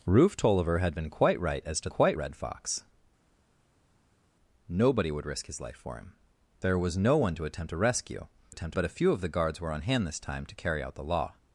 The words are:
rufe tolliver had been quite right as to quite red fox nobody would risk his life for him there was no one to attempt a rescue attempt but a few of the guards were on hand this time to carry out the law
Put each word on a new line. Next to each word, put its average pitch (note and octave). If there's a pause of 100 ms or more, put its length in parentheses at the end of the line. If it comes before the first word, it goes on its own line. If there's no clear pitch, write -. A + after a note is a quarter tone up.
rufe B2+
tolliver F2
had F2
been D#2
quite -
right D2
as D#2+
to -
quite D#3
red C#2
fox - (1800)
nobody G#2
would D2
risk C#2+
his -
life A#1+
for B1
him G#1+ (460)
there F#2
was F2+
no A#2
one G#2+
to D#2
attempt D#2+
a D#2+
rescue G#2 (240)
attempt -
but F2+
a -
few F#3
of G#2
the F2+
guards D#2+
were E2
on D2+
hand A2
this D2
time C#2
to -
carry D#2
out C2+
the C#2+
law D#2+ (220)